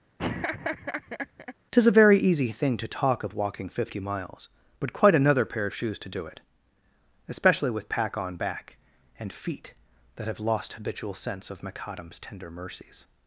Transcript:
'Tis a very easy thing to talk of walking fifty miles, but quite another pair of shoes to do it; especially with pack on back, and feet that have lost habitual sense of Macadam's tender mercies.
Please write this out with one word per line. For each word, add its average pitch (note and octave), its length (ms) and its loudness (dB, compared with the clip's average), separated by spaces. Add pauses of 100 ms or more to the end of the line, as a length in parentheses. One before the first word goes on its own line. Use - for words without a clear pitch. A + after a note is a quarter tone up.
(1700)
'Tis A3+ 140 4
a A3+ 60 6
very G#3 280 8
easy D3 320 2
thing C3 240 0
to A2 120 -6
talk - 340 0
of G2+ 140 -8
walking G2+ 340 -4
fifty G#2+ 300 -4
miles, G2 480 -6 (320)
but C#3 120 -4
quite G3+ 220 8
another C#3 320 6
pair G#2 220 -2
of F#2+ 60 -4
shoes A2 260 -4
to G2+ 100 -10
do F#2 160 -6
it; - 140 -14 (880)
especially D3+ 420 2
with A2 180 -4
pack A2 300 -2
on F#2 180 -4
back, F#2 420 -6 (420)
and G#2+ 140 -6
feet - 400 -8 (420)
that A2 120 -6
have A2 120 -6
lost G#2+ 340 0
habitual G#2+ 400 -6
sense - 360 -4
of G2 120 -8
Macadam's F#2 580 -10
tender F2+ 300 -10
mercies. - 580 -10 (180)